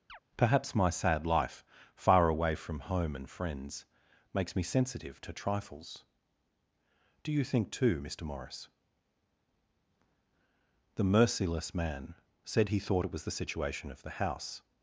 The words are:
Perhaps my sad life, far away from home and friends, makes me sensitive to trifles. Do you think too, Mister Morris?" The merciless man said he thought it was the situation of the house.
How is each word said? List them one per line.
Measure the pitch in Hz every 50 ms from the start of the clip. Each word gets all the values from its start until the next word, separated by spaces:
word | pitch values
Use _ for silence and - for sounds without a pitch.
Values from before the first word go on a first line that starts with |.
| _ _ - - _ _ _
Perhaps | - 123 110 131 131 - - -
my | 104 92 87
sad | 85 - - 92 80 76 78
life, | 82 82 80 67 - - - _ _ - - - _ _
far | - - 101 92 92 85
away | 82 80 78 82 80 78
from | - - - 82 73 - -
home | 95 90 85 78 71
and | 67 67 -
friends, | - - 90 85 73 67 67 71 - - - _ _ _ _ _ _ _ _ _
makes | - 98 92 - -
me | 95 87
sensitive | - - 131 127 127 - - 85 69 69 -
to | - -
trifles. | 82 - - 101 101 101 101 - - 76 80 - - - _ _ _ _ _ _ _ _ _ _ _ _ _ _ _ _ _ _ _ _ _ _ _ _
Do | _ 151
you | 151 143 131
think | - - 120 107 -
too, | - - 131 120 87 71
Mister | 69 78 - - 87
Morris?" | 73 71 65 65 - - - - - _ _ _ _ _ _ _ _ _ _ _ _ _ _ _ _ _ _ _ _ _ _ _ _ _ _ _ _ _ _ _ _ _ _ _ _ _ _ _ _ _ _ _ _ _
The | - 101
merciless | 92 98 110 117 110 - - 101 85 85 82 - - -
man | 90 85 80 73 69 65 - 85 _ _ _ _ _ _
said | - - 117 110 95
he | 107 98
thought | - - 98 92 87
it | 87
was | 87 80 -
the | 87 - -
situation | 87 80 - 82 76 71 71 - - 71
of | 71 - -
the | 80 - -
house. | - 78 71 - - - - - _ _ _ _